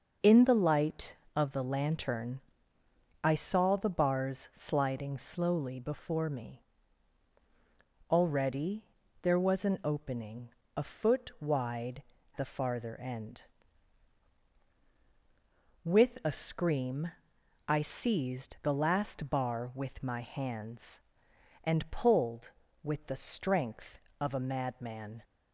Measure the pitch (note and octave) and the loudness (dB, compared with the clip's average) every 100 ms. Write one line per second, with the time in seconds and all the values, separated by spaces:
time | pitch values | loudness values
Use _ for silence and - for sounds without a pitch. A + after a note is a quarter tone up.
0 | _ _ G#3 A3+ B3 A#3 E3+ D3 D#3 - | _ _ 8 10 10 6 6 4 2 -2
1 | - - - - C#3+ C#3 B2+ C#3 D3 D#3+ | -14 -16 -6 -2 -2 -2 -2 0 0 -2
2 | - A#2 A#2 C3+ - _ _ _ _ _ | -2 -4 -4 -8 -12 _ _ _ _ _
3 | _ _ D#3+ D#3 - F#3 F#3 G3 G3+ F3 | _ _ 0 0 2 2 4 2 0 2
4 | C#3+ C3+ C3 C3 - - - D3 C3+ C3+ | 2 2 -2 -6 -12 -14 -2 0 0 -2
5 | C#3 C#3 - - F3 F3 C3 C3 B2 D3+ | -6 -6 -8 -2 0 0 -2 -6 -8 -8
6 | - D#3+ D#3 C3+ B2 C3 _ _ _ _ | -4 -2 -2 -4 -8 -16 _ _ _ _
7 | _ _ _ _ _ _ _ _ _ _ | _ _ _ _ _ _ _ _ _ _
8 | _ E3+ F3 C#3+ C3+ C3+ D#3+ G#3+ _ _ | _ 2 4 2 0 0 -2 -4 _ _
9 | _ _ F3+ F3+ F#3 F#3+ G3+ F#3+ D3+ D3+ | _ _ 2 4 4 2 0 0 0 -2
10 | - A#2+ G#2+ A#2 A#2+ _ _ - C#3+ - | -4 -6 -6 -12 -14 _ _ -8 -8 0
11 | A3 B3 - - D3 C#3+ A#2+ A#2+ A#2+ B2+ | 2 2 -2 -10 -2 0 0 -4 -6 -10
12 | - _ _ - C3+ - C3 A#2+ A#2 - | -18 _ _ -8 -6 -2 -2 -2 -6 -8
13 | B2+ A#2 A2 - - _ _ _ _ _ | -8 -8 -8 -14 -20 _ _ _ _ _
14 | _ _ _ _ _ _ _ _ _ _ | _ _ _ _ _ _ _ _ _ _
15 | _ _ _ _ _ _ _ _ E3 G3 | _ _ _ _ _ _ _ _ 2 6
16 | B3+ - D#3 - - - F3 C#3+ B2+ C3+ | 6 4 -4 -2 -8 -2 0 2 0 -4
17 | E3 - _ _ _ _ - D3+ D3+ - | -6 -8 _ _ _ _ -2 0 0 -4
18 | B3 G3+ B2+ B2+ - - D3 C#3+ D3+ F#3 | 0 0 -2 -6 -10 -4 -2 0 2 0
19 | G#3 - D3 C#3+ B2 A#2 B2 C3 C3+ - | -2 -8 -4 -2 0 -2 -6 -6 -8 -6
20 | C3 A#2+ A#2 - C3+ A2+ A2 A#2+ - - | -6 -6 -8 -6 -6 -6 -10 -12 -14 -16
21 | _ _ _ _ _ - - D#3+ - - | _ _ _ _ _ -8 0 0 0 0
22 | A#3+ G3+ A#2 A#2 - _ _ _ D3 D3+ | 4 4 2 -6 -16 _ _ _ -6 -6
23 | - C3 - - F#3+ F#3+ B2 - - - | -6 -10 -8 -6 0 2 0 -8 -18 -20
24 | _ _ C#3+ C3 C3 C3 B2+ - A#2+ A2 | _ _ -4 -2 -2 -2 -4 -6 -10 -10
25 | G#2+ A#2 - _ _ | -12 -14 -18 _ _